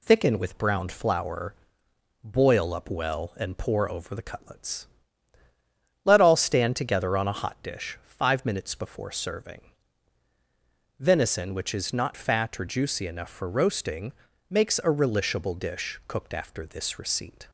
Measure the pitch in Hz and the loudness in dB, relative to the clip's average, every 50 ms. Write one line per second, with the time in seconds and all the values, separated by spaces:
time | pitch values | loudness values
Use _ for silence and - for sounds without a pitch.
0 | _ - 226 220 - 151 110 95 92 90 - - 107 104 101 92 92 92 - - | _ 6 4 6 6 2 2 2 -2 -6 -4 -2 0 0 2 0 -2 -6 -8 -4
1 | - 110 92 87 87 87 82 87 87 - - _ _ _ _ _ _ _ _ _ | -2 0 0 0 -2 -6 -8 -8 -8 -10 -12 _ _ _ _ _ _ _ _ _
2 | _ _ _ _ - 110 101 127 135 135 123 104 82 87 85 87 - - 95 82 | _ _ _ _ -18 -4 2 4 6 6 6 6 4 0 -4 -6 -6 -6 -6 -4
3 | 80 80 78 80 82 - - - 101 92 92 - - 127 110 104 104 - - 87 | -2 -4 -4 -4 -6 -8 -6 -6 -6 -6 -6 -4 -2 0 0 0 0 -2 -4 -10
4 | 90 - - 104 - - - - - - - - - - - - - _ _ _ | -8 -8 -10 -10 -10 -10 -14 -14 -14 -20 -20 -14 -10 -10 -10 -10 -12 _ _ _
5 | _ _ _ _ _ _ _ _ _ _ _ _ _ _ _ _ _ _ _ _ | _ _ _ _ _ _ _ _ _ _ _ _ _ _ _ _ _ _ _ _
6 | _ 190 202 208 190 170 165 - - - - 127 117 117 127 - 139 120 107 95 | _ 6 8 10 10 8 8 6 4 2 4 4 4 2 0 -2 -2 0 0 0
7 | 92 92 95 98 98 98 98 - - - - _ - - 90 - - - - - | 2 2 0 2 0 0 -2 -2 -6 -6 -8 _ -12 -12 -10 -10 -10 -12 -12 -14
8 | _ _ - _ 139 127 135 131 - 123 101 95 - - - - 101 - - - | _ _ -4 _ 2 2 2 2 0 -2 -4 -4 -4 -6 -8 -8 -8 -10 -8 -12
9 | 101 95 - - - - - - - - 87 - - - _ _ _ _ _ _ | -12 -10 -8 -8 -6 -6 -8 -8 -12 -14 -18 -18 -20 -20 _ _ _ _ _ _
10 | _ _ _ _ _ _ _ _ _ _ _ _ _ _ _ _ _ _ _ _ | _ _ _ _ _ _ _ _ _ _ _ _ _ _ _ _ _ _ _ _
11 | 135 165 185 160 123 - - - 90 95 95 95 90 - - 101 92 - - 120 | 4 4 6 6 4 2 0 -4 -4 -4 -4 -4 -4 -4 -4 -4 -4 -2 -2 -2
12 | 123 143 - - - - 117 110 113 113 - - 92 87 - 127 139 139 - - | -2 -2 -4 -4 -2 0 0 2 0 -2 -4 -8 -8 -4 -2 -2 -2 -2 -2 -6
13 | 98 85 82 85 82 - - - 95 90 92 123 165 202 - - - - 78 82 | -6 -6 -6 -8 -10 -10 -10 -8 -8 -4 0 0 0 0 0 -2 -6 -6 -6 -6
14 | 98 123 - _ _ _ _ _ _ _ 185 208 220 220 - - - 170 147 147 | -8 -10 -12 _ _ _ _ _ _ _ 0 0 0 0 -2 0 0 0 2 2
15 | 143 127 107 104 - - - 104 92 98 87 90 92 85 85 - - - - - | 2 2 2 0 0 0 -4 -4 -4 -4 -6 -4 -6 -8 -6 -6 -8 -10 -10 -14
16 | - - - - - - - 80 - - _ - 80 78 - 80 - - - - | -14 -6 -6 -6 -6 -6 -8 -8 -8 -8 _ -12 -12 -10 -10 -8 -8 -8 -8 -8
17 | - - - - - 90 _ _ - - | -6 -4 -4 -4 -6 -10 _ _ -20 -20